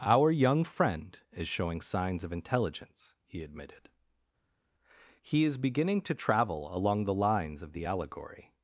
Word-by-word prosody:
"Our 155 +3 +6
young 140 0 +4
friend - - -1 0.2
is - - -7
showing 85 -1 -2
signs 90 +2 -3
of 90 -1 -7
intelligence," 100 - -4
he 80 - -11
admitted. 75 -2 -17 1.3
"He 155 +1 +2
is 145 -4 0
beginning 155 +10 +1
to 165 - -3
travel 90 - 0
along 105 +3 +1
the 100 - 0
lines 100 -7 0
of 80 -3 -14
the 85 0 -8
allegory." 90 0 -7
100 Hz, 145 wpm, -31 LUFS, 85-135 Hz, 1.3 s, Our